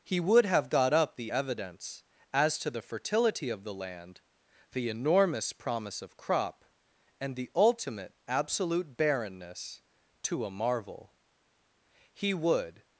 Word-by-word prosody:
He 185 - 0
would 215 +7 +7
have 185 -3 +3
got 130 +1 +4
up 160 -1 +4
the 120 -2 -7
evidence 120 -9 -4 0.3
as 150 +3 +4
to - - -2
the 115 -1 -6
fertility 210 - 0
of 105 -4 -5
the 105 -2 -7
land, 90 -2 -10 0.5
the 125 -2 -2
enormous 155 - +3
promise 115 -5 -5
of - - -15
crop, - - -1 0.6
and 135 -1 -5
the 125 -1 -6
ultimate 230 +3 +3
absolute 170 - 0
barrenness, 105 - -2 0.4
to - - -1
a - - -5
marvel. 110 +2 -4 1.0
He 200 -1 -1
would 165 - 0
130 Hz, 135 wpm, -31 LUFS, 110-170 Hz, 1.0 s, would